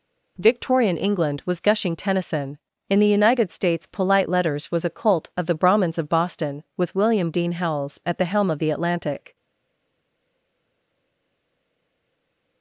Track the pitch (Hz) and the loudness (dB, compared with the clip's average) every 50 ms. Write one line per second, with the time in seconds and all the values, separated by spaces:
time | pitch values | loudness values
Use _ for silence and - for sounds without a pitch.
0 | _ _ _ _ _ _ _ - 175 220 247 - - - 254 262 247 202 175 - | _ _ _ _ _ _ _ 2 2 2 2 2 -2 0 2 2 4 2 0 0
1 | - 202 208 180 165 147 143 147 _ 185 180 - - 202 220 - - 180 165 - | 0 0 0 2 0 0 -2 -4 _ -4 -6 0 2 0 2 2 0 -2 -4 -2
2 | - 208 190 190 180 - - 147 139 135 147 - _ _ _ _ _ _ 196 202 | -2 -2 -2 -2 -2 -2 -4 -6 -4 -6 -10 -14 _ _ _ _ _ _ 2 4
3 | 208 208 208 202 208 220 262 247 214 175 - - - 180 170 165 - _ - - | 4 4 4 4 4 4 4 2 0 -2 -2 -2 0 0 0 0 -4 _ -4 -2
4 | 185 190 196 196 190 - 180 180 175 160 143 147 - - - 170 165 170 _ - | 0 2 2 2 2 2 0 0 0 0 -2 -4 -4 -4 -4 -2 -2 -4 _ -2
5 | - 226 190 160 - - _ - 170 165 165 156 - 185 202 214 190 165 165 - | 0 0 0 0 -2 -6 _ -6 -2 -2 -2 2 2 2 4 2 0 0 -2 -4
6 | 156 147 170 165 170 180 - - 160 143 139 147 - _ _ - 180 - _ 190 | -2 0 0 0 0 -2 -4 -6 -6 -6 -6 -10 -14 _ _ -4 -4 -2 _ 0
7 | 202 226 233 202 175 165 151 175 170 175 175 170 180 165 156 147 139 143 - - | 2 2 2 2 0 0 0 -2 -2 -2 -2 -2 -2 -2 -2 -2 -4 -6 -8 -8
8 | _ - 151 - 180 165 196 208 202 185 156 151 165 156 156 - 170 170 175 170 | _ -6 -2 -2 -2 0 0 0 2 0 0 0 0 -2 0 0 0 -2 -2 -2
9 | - 156 139 - _ - _ _ _ _ _ _ _ _ _ _ _ _ _ _ | -2 -4 -6 -6 _ -18 _ _ _ _ _ _ _ _ _ _ _ _ _ _
10 | _ _ _ _ _ _ _ _ _ _ _ _ _ _ _ _ _ _ _ _ | _ _ _ _ _ _ _ _ _ _ _ _ _ _ _ _ _ _ _ _
11 | _ _ _ _ _ _ _ _ _ _ _ _ _ _ _ _ _ _ _ _ | _ _ _ _ _ _ _ _ _ _ _ _ _ _ _ _ _ _ _ _
12 | _ _ _ _ _ _ _ _ _ _ _ - | _ _ _ _ _ _ _ _ _ _ _ -20